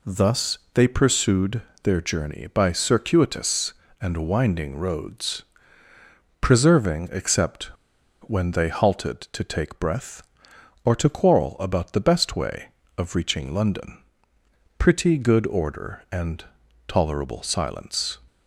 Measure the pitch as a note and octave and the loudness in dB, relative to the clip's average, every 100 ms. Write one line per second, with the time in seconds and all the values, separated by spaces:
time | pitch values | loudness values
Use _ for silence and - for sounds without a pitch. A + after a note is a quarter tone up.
0 | - F#2+ G2+ B2 - - _ - B2 - | -8 2 2 2 -4 -8 _ 2 4 4
1 | C3+ - - F#2+ G2 A2+ - _ - F2+ | 2 2 2 2 0 -4 -10 _ -2 -2
2 | - E2 D2+ - C2+ - F#2+ F2 - A#2+ | -2 -6 -6 -10 -6 0 0 0 0 0
3 | - E3 C#3 - - - - - _ _ | 4 2 2 -2 -4 -4 -6 -10 _ _
4 | F#2 E2 D#2+ G#2 B2+ E2+ D2 C#2 F#2 D#2 | -4 -4 0 0 0 -2 -6 -6 -6 -6
5 | G1+ - - - _ _ _ _ _ - | -8 -10 -8 -8 _ _ _ _ _ -20
6 | - _ _ _ - B2 D3 E3+ G2+ D#2 | -20 _ _ _ 4 6 6 4 4 -4
7 | F2+ F#2+ - - E2 - - - _ _ | -6 -6 -2 0 0 -4 -18 -18 _ _
8 | _ _ - G#2 F2 F2 E2 - G#2 F#2 | _ _ -6 -2 0 0 -2 2 2 2
9 | - A#1+ - - F#2+ - D2+ - E2 D2+ | -6 -8 -12 -8 -6 -4 -6 -4 -4 -4
10 | - - _ _ - - - _ - A#2 | -8 -18 _ _ -20 -20 -20 _ 0 2
11 | D3 - F#3+ C3+ C#2 - F#2+ F#2 F2+ G#2 | 2 4 4 4 2 -4 -4 -2 -2 0
12 | D#3+ E3+ - F#2 A#1 G1+ - _ _ - | 2 2 0 -2 -4 -6 -14 _ _ -8
13 | F2 F2+ D#2+ - C2+ F2 G#2+ F#2 - - | -4 -2 -2 -4 -4 -2 0 -2 -8 -18
14 | _ _ _ _ _ _ _ _ - E3+ | _ _ _ _ _ _ _ _ 2 4
15 | F3 D#3 A#2 A2+ G#2+ F#2+ D2+ - - G2 | 2 2 4 2 2 -2 -2 -6 -12 -12
16 | _ F2+ E2 E2 - _ _ _ - F#2+ | _ -6 -4 -6 -12 _ _ _ -2 0
17 | D#2 D2 C2+ A1 - - D2 G1+ - - | 2 -2 -4 -8 -6 -4 -4 -6 -10 -6
18 | - - - _ | -6 -10 -20 _